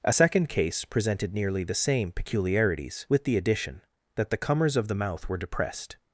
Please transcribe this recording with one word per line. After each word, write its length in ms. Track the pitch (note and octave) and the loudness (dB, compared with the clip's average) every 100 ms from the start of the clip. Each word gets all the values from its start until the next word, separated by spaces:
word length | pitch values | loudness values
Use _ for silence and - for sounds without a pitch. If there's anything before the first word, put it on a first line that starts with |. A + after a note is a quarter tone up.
A 120 | - | 0
second 340 | - E3 F#3+ E3 | 4 4 4 0
case 380 | - E2 - | 0 0 -2
presented 500 | - A#2 G#2+ G2 G2 | -2 -2 0 -2 -2
nearly 300 | G#2 G2 F#2+ | -2 -2 -2
the 100 | E2+ | -2
same 380 | - - C3 F#2 | -2 0 0 -2
peculiarities, 920 | - - A2 F#2 G2 A2 D2+ C2+ - - | -4 -2 0 2 4 2 0 -6 -12 0
with 160 | C#3+ | 0
the 120 | - G#2+ | 2 2
addition 440 | F#2 G#2+ - C2 _ _ _ | 2 0 -2 -10 _ _ _
that 160 | - G#2+ | -4 -2
the 60 | - | -2
comers 400 | - D3+ D#3+ C3+ | 0 2 2 2
of 100 | G#2+ | 0
the 80 | |
mouth 380 | G2+ G2+ E2 - | -2 -2 -4 -4
were 80 | F#2 | -4
depressed. 580 | F2+ - - - - - _ | -4 -4 -4 -4 -14 -18 _